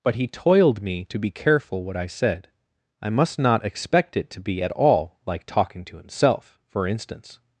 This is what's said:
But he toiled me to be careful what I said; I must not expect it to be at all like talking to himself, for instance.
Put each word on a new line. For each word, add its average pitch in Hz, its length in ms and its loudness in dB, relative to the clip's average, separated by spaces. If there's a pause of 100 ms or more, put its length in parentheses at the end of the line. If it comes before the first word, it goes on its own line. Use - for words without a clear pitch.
But 117 120 0
he 123 120 -2
toiled 170 540 4
me 92 240 -6
to - 140 -8
be 104 120 -2
careful 139 520 0
what 92 140 -6
I 90 100 -4
said; 90 400 -2 (560)
I 104 80 -4
must 135 260 0
not 120 260 2
expect - 540 -2
it - 140 -4
to - 80 -14
be 92 240 -4
at 90 80 -2
all 107 560 2
like 87 180 -6
talking - 400 -2
to - 120 -18
himself, - 680 -2
for 95 220 -4
instance. - 520 -8 (200)